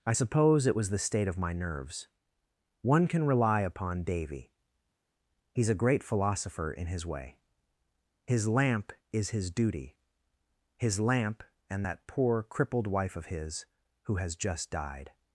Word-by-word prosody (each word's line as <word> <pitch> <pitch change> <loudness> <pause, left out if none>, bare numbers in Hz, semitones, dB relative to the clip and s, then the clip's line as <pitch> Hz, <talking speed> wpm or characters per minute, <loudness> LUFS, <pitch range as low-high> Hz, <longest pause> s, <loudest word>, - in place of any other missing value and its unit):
I 115 - +1
suppose 150 +4 +5
it 120 - +4
was 105 -3 0
the 100 - 0
state 105 +1 +1
of 95 0 -3
my 85 -1 -2
nerves; 80 -6 -6 0.8
one 150 +9 +6
can 165 -2 +1
rely 115 -6 +5
upon 90 -1 -4
Davy. 80 -7 -5 1.0
He's 120 -3 +2
a 115 -3 +1
great 130 +3 +5
philosopher 100 -6 -1
in 90 +3 -8
his 90 -1 -5
way. 70 -7 -9 0.9
His 115 -4 +1
lamp 115 -3 +2 0.2
is 110 -2 -1
his 100 -6 -3
duty; 85 - -2 0.8
his 110 -4 +1
lamp 110 -2 +1 0.3
and 95 +1 -4
that 90 -2 -6
poor 120 -5 +2
crippled 120 -1 -1
wife 95 -2 -1
of 85 +2 -9
his 80 -1 -6 0.4
who 110 - -2
has 85 -3 -4
just 90 -5 -3
died. 70 -4 -8
100 Hz, 155 wpm, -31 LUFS, 85-115 Hz, 1.0 s, one